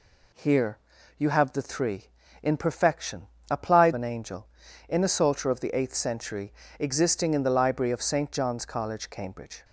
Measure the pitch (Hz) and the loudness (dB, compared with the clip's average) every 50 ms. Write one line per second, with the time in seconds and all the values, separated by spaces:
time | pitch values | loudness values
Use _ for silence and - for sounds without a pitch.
0 | _ _ _ _ _ _ _ - - 147 143 135 120 104 110 _ _ _ _ _ | _ _ _ _ _ _ _ -4 0 2 2 2 2 0 -4 _ _ _ _ _
1 | - - _ _ 147 151 143 156 147 135 - 143 127 - - - 135 113 98 95 | -20 -20 _ _ -2 2 4 2 2 2 0 -6 -6 -6 -6 -4 -4 -4 -4 -6
2 | - _ _ _ _ _ - - - 151 156 - - 165 - - 185 165 - - | -10 _ _ _ _ _ -20 -4 -2 -2 -2 0 -2 -4 0 4 2 2 2 0
3 | - - - 87 - - _ - - - 147 - - - 175 170 170 170 147 120 | -10 -12 -10 -12 -14 -18 _ -20 -6 -6 -6 -6 2 4 6 8 8 6 4 0
4 | 120 120 120 117 110 - 95 90 - _ _ _ - - - - - - 156 170 | -4 -4 -6 -8 -8 -10 -12 -12 -12 _ _ _ -20 -20 -20 -20 -8 -2 0 0
5 | 190 190 - - 175 147 143 - - 135 127 - - - - 131 131 123 - - | 0 0 2 2 2 2 2 0 0 -2 -2 0 -2 -4 -2 -2 -4 -2 -4 -6
6 | - 131 117 117 - - 113 101 101 104 - - - - - - 151 143 127 143 | -4 -4 -6 -6 -8 -8 -8 -8 -8 -10 -14 -20 -20 -20 -6 -6 -4 -2 2 2
7 | 170 170 - - 175 160 156 143 131 131 127 127 127 131 127 - 127 120 123 113 | 2 2 2 0 0 0 2 2 2 4 4 4 4 2 2 0 0 0 0 -2
8 | - - 151 143 147 143 - - 135 123 120 120 - - - 120 110 110 110 104 | -2 -2 -2 -2 -2 -2 -4 -2 -2 -2 -2 -6 -8 -6 -6 -6 -4 -4 -6 -8
9 | - - - - 101 95 101 - 67 - - - - _ | -10 -12 -10 -10 -10 -10 -10 -14 -16 -16 -18 -20 -20 _